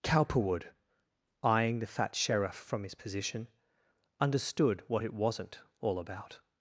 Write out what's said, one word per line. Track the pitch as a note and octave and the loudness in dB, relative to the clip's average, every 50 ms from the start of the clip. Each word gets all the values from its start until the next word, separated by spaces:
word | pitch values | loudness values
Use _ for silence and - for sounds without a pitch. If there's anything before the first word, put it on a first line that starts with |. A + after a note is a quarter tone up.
| - | 0
Cowperwood, | - E3 D#3 D3+ - - C3 G#2 F#2+ F2+ E2+ - - _ _ _ _ _ _ _ _ _ _ _ _ _ _ - | 4 4 4 4 4 2 2 2 2 0 -2 -4 -12 _ _ _ _ _ _ _ _ _ _ _ _ _ _ 2
eyeing | A#2+ A2 A2+ A#2 A2+ A#2 A#2 | 4 4 4 4 2 0 -2
the | A2+ | -4
fat | - - - A2 - - | -4 0 -2 -2 0 0
sheriff | - - - A#2 G#2 G2 F#2+ - | -2 0 2 2 2 2 0 -4
from | - - - - G#2+ G2+ | -10 -8 -6 -6 -6 -6
his | F#2+ - | -8 -12
position, | - - G#2+ G2 G2+ G2 - - C#3+ C#3+ - _ _ _ _ _ _ _ _ _ _ _ _ _ _ | -12 -12 -8 -6 -6 -6 -4 -6 -8 -10 -10 _ _ _ _ _ _ _ _ _ _ _ _ _ _
understood | C#3+ C#3+ C#3 C3+ - - - - D#3+ B2 G2 F#2 - | 0 2 2 0 -2 -2 2 4 4 4 4 0 -2
what | - A#2 G#2+ | -2 -2 -2
it | A2+ A2 A2+ | -2 -2 -2
wasn't | G#2+ G#2 A#2 A2 - F#2 - - - - _ _ _ | 0 0 0 0 -2 -10 -12 -14 -20 -20 _ _ _
all | - A2 F#2 F#2 | -2 -2 -2 -2
about. | F2 F2 F#2+ F#2+ - - - - _ _ _ _ | -6 -8 -12 -12 -12 -16 -18 -20 _ _ _ _